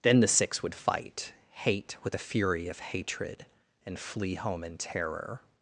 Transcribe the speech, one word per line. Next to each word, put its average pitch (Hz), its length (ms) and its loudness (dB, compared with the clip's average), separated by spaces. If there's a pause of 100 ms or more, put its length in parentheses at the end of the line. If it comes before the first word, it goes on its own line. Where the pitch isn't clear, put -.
Then 123 160 10
the 110 80 8
six - 360 2
would 85 100 -4
fight, - 600 -4 (180)
hate - 520 -2
with - 120 -2
a 98 40 -4
fury 90 500 0
of 85 120 -8
hatred, - 640 -8 (420)
and 95 120 -8
flee 95 380 -4
home 87 280 -4
in 85 140 -10
terror. 85 640 -6 (200)